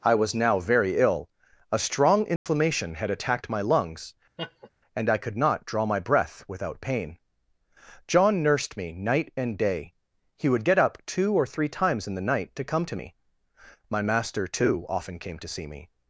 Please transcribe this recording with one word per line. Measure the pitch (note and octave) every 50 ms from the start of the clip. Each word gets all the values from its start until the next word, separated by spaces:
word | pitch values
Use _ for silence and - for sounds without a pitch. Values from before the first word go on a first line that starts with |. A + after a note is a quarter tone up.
| -
I | A#2 A#2
was | G#2+ A2 G#2 -
now | A2+ A2+ A#2 G#2+ F#2+
very | F2 F#2+ A#2+ A#2+ G#2 F#2+ E2+
ill; | F2 B2+ A2 F#2 D2+ D#2 _ _ _ _ _ _ _ _ _
a | -
strong | A2 - - - - C#3 D#3 F#3+ G#3+ -
inflammation | - E3+ - _ - D#3+ D3 D#3 E3 - - - E2+ E2
had | - A2 G2
attacked | G2+ - - - B2 B2 - -
my | A2+ G#2
lungs, | G2+ A2 D3+ D3 F#2+ E2 E2 - - - _ _ _ _ _ - E3 - _ _ - - _ _ _ _ _
and | A2+ A2+ G#2+
I | A2
could | G#2+ - A#2 G2+
not | A2 C#3+ D3+ A#2 - -
draw | - - G#2+ A2
my | G#2+ G#2+ G2
breath | F2 - C#3 C3 E2 - - - -
without | - F#2+ F2 G2 E2 D2 -
pain. | - B2+ C3 A2+ F2+ D#2 F2 _ _ _ _ _ _ _ _ _ _ _ _ _ - - - - _
John | - - F3 F#3+ G#3 G#3+ F3+ D3+
nursed | D3+ D3 C3+ - - -
me | G#2 F2+ E2
night | D#2+ F#2 G2 A2 B2+ D#3 E3 - _
and | C3+ B2+ A#2+ G#2+
day; | F#2 G#2+ G2+ F#2 D#2+ C#2+ - _ _ _ _ _ _ _ _ _
he | _ - C#3+
would | B2 A#2 A2
get | E3 F#3+
up | F#3 D3 A#2 - - _
two | - - F#3 F#3+ G#3 G#3
or | F3+ C3+
three | - - - D3+ D3
times | - - F#3+ F3+ C#3 G#2+ -
in | G#2 F#2+
the | F#2 F#2+
night | A2 C#3 A2+ F2+ - _
to | - C3
come | - D#3 D#3+ E3+
to | - B2+
me. | F2 C2 C2+ _ _ _ _ _ _ _ _ _ _ - - - _ _ _
My | G#2+ G#2
master, | G#2 G#2+ A2 A#2 A2+ - - A2 F#2+ F2+
too, | - - A#2+ A2 - E2 F2 -
often | - F2+ - - F2+ E2
came | - F#2+ E2 D#2
to | - -
see | - - E2 D2
me. | D2 C#2+ D#2+ _ _ _ _